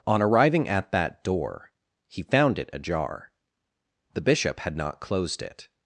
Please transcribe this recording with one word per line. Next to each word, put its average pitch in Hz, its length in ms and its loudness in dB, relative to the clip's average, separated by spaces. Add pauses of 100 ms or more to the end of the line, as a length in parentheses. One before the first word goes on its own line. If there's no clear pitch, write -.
On 107 160 2
arriving 127 460 4
at 98 240 -2
that 85 320 -2
door, 76 480 -4 (360)
he - 160 -10
found 131 360 2
it 71 140 -8
ajar. 76 580 -4 (800)
The - 80 -4
Bishop - 400 0
had 80 140 -4
not 76 240 -6
closed 92 420 -4
it. - 260 -14 (180)